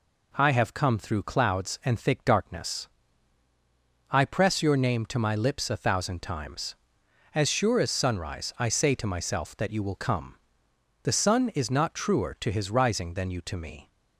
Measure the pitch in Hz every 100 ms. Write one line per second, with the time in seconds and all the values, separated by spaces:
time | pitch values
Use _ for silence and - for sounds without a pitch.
0 | _ _ _ - 143 123 113 - 139 110
1 | - 107 - - 117 92 95 - 131 113
2 | - 135 - 107 - 82 - - - _
3 | _ _ _ _ _ _ _ _ _ _
4 | _ 139 139 - 190 - 156 139 127 120
5 | 113 123 110 107 123 - - 107 113 95
6 | - 87 - 82 73 90 - - _ _
7 | _ _ _ 156 147 - 208 240 135 -
8 | 135 101 78 69 - - 117 - 151 131
9 | 107 87 - 92 73 - 104 107 98 92
10 | - 92 67 - _ _ _ _ _ _
11 | - - 202 240 247 151 123 127 160 -
12 | - 170 78 - 117 101 98 117 127 95
13 | 87 90 92 90 - 90 78 73 - _
14 | _